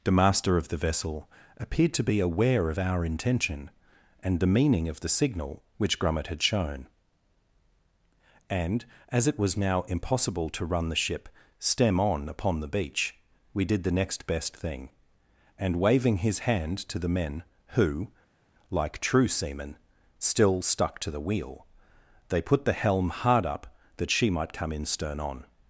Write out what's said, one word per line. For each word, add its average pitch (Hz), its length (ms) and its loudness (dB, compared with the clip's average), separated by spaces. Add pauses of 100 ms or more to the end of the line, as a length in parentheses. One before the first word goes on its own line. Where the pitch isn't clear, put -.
The 101 80 2
master 95 460 4
of 78 120 -2
the 78 120 -4
vessel 80 480 -4 (280)
appeared - 360 0
to 127 100 -2
be 107 160 2
aware 92 520 2
of 80 80 -2
our 92 260 0
intention, 82 640 -2 (540)
and 92 160 2
the 92 80 4
meaning 101 420 4
of 78 120 -8
the 82 80 -4
signal 85 520 -2 (160)
which 101 220 0
Grummet 80 260 0
had 80 160 -6
shown; 73 460 -2 (1600)
and 92 340 0 (260)
as 123 180 2
it 147 100 0
was 101 180 0
now 95 280 0
impossible 87 680 -2
to - 160 -6
run 82 240 -2
the 80 60 -4
ship - 340 -4 (300)
stem 113 400 2
on 82 300 0
upon 82 320 -2
the 76 60 -6
beach, - 520 -4 (340)
we 98 100 0
did 95 200 0
the 92 80 0
next 95 340 -2
best - 320 -4
thing; 67 320 -8 (680)
and 90 240 0
waving 117 380 4
his 101 220 0 (100)
hand 92 300 0
to - 180 -8
the 87 120 -2
men 85 340 -2 (300)
who, 87 380 0 (580)
like 78 320 -2
true 127 260 4
seamen, 71 480 -6 (420)
still 95 440 4
stuck - 400 -2
to 85 100 -6
the 73 80 -8
wheel, 76 480 -4 (600)
they 87 120 2
put - 240 0
the 95 140 0
helm 95 300 2
hard 120 360 0
up, 73 300 -8 (220)
that 85 140 -4
she 113 200 2
might 80 220 -2
come 82 180 -6
in 76 140 -6
stern 73 340 -4
on. 69 260 -8 (240)